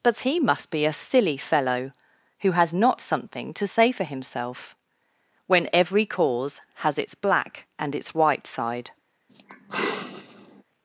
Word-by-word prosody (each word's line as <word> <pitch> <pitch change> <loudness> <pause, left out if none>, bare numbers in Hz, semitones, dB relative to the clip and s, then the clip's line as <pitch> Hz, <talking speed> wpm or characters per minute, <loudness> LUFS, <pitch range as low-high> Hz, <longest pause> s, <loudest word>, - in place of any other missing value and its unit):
But 240 -2 +3
he 275 +7 0
must 280 - +1
be 155 -2 +1
a 155 - +1
silly 180 - +2
fellow 130 -3 0 0.5
who 195 - +3
has 170 -1 +3
not 230 +8 +3
something - - -3
to 205 - -2
say 225 +5 +4
for 200 -6 -4
himself, 130 -4 -7 0.7
when 180 -2 +4
every 185 +5 +4
cause 130 -4 -1
has - - -1
its - - -2
black - - -1
and 145 -1 -4
its - - -2
white 155 -3 +2
side. 120 +1 -4
160 Hz, 140 wpm, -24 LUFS, 135-205 Hz, 0.7 s, say